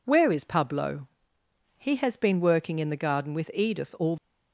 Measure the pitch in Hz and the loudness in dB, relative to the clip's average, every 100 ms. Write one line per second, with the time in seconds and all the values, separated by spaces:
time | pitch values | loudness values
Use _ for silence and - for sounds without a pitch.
0 | - 302 311 151 - 170 135 143 143 143 | 4 4 4 2 0 -2 0 -2 -4 -6
1 | 131 _ _ _ _ _ _ _ - 277 | -12 _ _ _ _ _ _ _ -4 -2
2 | 269 - 208 185 175 165 160 160 151 151 | -2 0 0 2 4 2 0 -4 -4 -2
3 | 156 143 143 151 160 - 220 185 135 - | -2 -2 -2 -6 -6 -2 -2 -2 -8 -2
4 | 160 165 _ _ _ | -2 -2 _ _ _